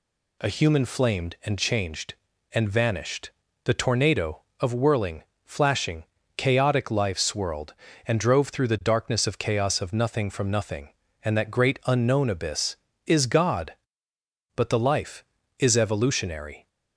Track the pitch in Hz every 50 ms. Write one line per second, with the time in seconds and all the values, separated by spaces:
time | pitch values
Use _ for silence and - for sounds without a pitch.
0 | _ _ _ _ _ _ _ _ - 104 - - 151 156 151 143 127 - - -
1 | 131 120 104 90 85 85 - _ - 104 104 92 - - 120 113 95 82 78 -
2 | - - - _ _ _ _ _ _ _ - 117 110 101 98 117 117 117 101 80
3 | 73 - - - - - _ _ _ _ _ _ _ - 120 - - 135 123 123
4 | 139 156 156 98 85 80 - - _ _ _ _ - 123 120 123 131 151 147 123
5 | 101 87 80 78 - _ _ _ _ _ - - 147 139 135 - - - 85 80
6 | - _ _ _ _ _ _ - - 135 127 131 135 147 143 135 - - 113 104
7 | 101 98 92 - - - - 104 98 87 78 76 78 - - _ - - - -
8 | - - 117 110 98 120 127 143 143 - - - 135 113 110 104 - 113 110 113
9 | - - 120 104 - 110 98 _ - 113 107 101 98 98 - - 101 87 110 110
10 | 117 110 - 117 104 98 - - 101 98 101 104 - - 85 73 71 - _ _
11 | _ _ _ _ - 110 110 107 107 107 107 123 127 131 139 - _ - 127 123
12 | 117 117 131 143 143 120 95 80 85 78 76 - - - - _ _ _ _ _
13 | _ - 165 156 135 117 - 156 175 175 127 90 82 - - _ _ _ _ _
14 | _ _ _ _ _ _ _ _ _ _ _ - 117 - - 117 117 135 151 120
15 | - - - - _ _ _ _ _ _ _ _ 143 127 104 117 110 101 110 104
16 | 117 139 135 - - 92 80 76 73 76 71 - _ _ _ _ _ _ _